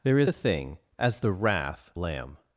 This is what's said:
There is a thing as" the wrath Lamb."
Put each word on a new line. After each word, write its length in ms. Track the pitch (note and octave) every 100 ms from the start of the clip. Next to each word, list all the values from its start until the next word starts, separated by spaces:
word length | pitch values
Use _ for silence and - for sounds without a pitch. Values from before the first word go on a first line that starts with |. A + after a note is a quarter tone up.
There 160 | C3+ C#3
is 120 | C#3+
a 60 |
thing 460 | - B2 D#2+ C2+ D2+ _ -
as" 200 | B2 A2+
the 120 | A2+
wrath 600 | F#2 A2 F#2+ C#2 D2+ -
Lamb." 420 | - F2 C#2+ B1+ D2 _